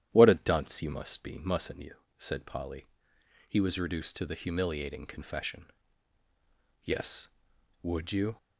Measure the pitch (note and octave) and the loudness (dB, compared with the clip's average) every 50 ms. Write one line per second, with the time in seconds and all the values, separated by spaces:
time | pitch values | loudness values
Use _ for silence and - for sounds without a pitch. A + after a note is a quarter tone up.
0 | _ _ - A2 A#2 A2 F#2+ D#2 - - E2+ D#2 C#2+ - - - - D2+ C#2+ C2+ | _ _ 10 10 10 10 10 6 4 2 2 2 0 -2 -6 -6 -4 -6 -6 -6
1 | - - - - - - D#2+ - D#2+ F#2+ F#2 - - - C2+ C#2 C#2+ D2+ - _ | -6 -6 -6 -6 -8 -12 -12 -8 -2 -2 -2 -2 -2 -6 -8 -12 -14 -16 -16 _
2 | _ _ _ _ - - E2 C2+ - - - C#2 C2+ C2+ C2+ C2+ - _ _ _ | _ _ _ _ -6 -6 -6 -6 -8 -10 -10 -8 -8 -8 -10 -12 -14 _ _ _
3 | _ _ _ _ _ _ _ - - _ - G#2 F#2+ F#2 E2+ F#2 F2 D#2+ D#2+ E2 | _ _ _ _ _ _ _ -20 -16 _ 0 0 2 2 0 -2 -2 -2 -2 -4
4 | E2 - - - F#2+ D#2 E2+ - - F2+ E2+ F2+ F#2 F2 D#2 D2 C#2+ C#2+ C#2 C#2+ | -4 -4 -4 -4 -6 -6 -6 -6 -6 -4 -2 0 0 -2 -2 -4 -6 -6 -8 -10
5 | C#2 - - - - - - C#2+ - - - - - - _ _ _ _ _ _ | -12 -12 -12 -14 -12 -8 -8 -6 -6 -8 -10 -10 -20 -20 _ _ _ _ _ _
6 | _ _ _ _ _ _ _ _ _ _ _ _ _ _ _ _ _ - D#2 - | _ _ _ _ _ _ _ _ _ _ _ _ _ _ _ _ _ -4 -4 -2
7 | - - - - - - _ _ _ _ _ _ _ _ _ _ - F2 E2+ E2 | -2 -4 -4 -4 -8 -12 _ _ _ _ _ _ _ _ _ _ -6 -4 -4 -4
8 | D#2+ - G2+ G2 G2+ A2 A2+ - _ _ _ | -4 -4 -2 -2 -2 -2 -6 -10 _ _ _